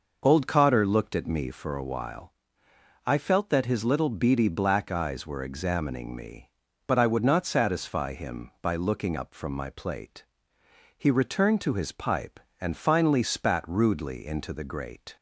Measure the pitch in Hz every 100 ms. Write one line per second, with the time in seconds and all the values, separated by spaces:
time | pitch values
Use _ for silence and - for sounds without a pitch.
0 | _ _ 135 156 139 151 143 123 101 107
1 | 104 90 78 80 64 - 78 69 65 65
2 | 58 57 - _ _ _ _ _ _ _
3 | - 147 - 190 208 139 120 120 113 147
4 | 156 98 117 123 107 82 98 98 - 87
5 | 78 67 - 69 67 69 90 87 73 62
6 | 60 60 57 55 - _ _ _ - 127
7 | 120 113 123 170 - 143 107 90 - 82
8 | 67 69 69 60 58 _ 90 85 90 104
9 | 95 76 65 - 76 69 67 - 92 64
10 | 53 - _ _ _ _ _ _ _ _
11 | 143 127 123 - 202 220 165 101 78 -
12 | - 85 - - _ _ 87 80 - 165
13 | 160 139 110 - 113 85 80 92 113 82
14 | 73 62 52 78 - 76 73 78 60 -
15 | - -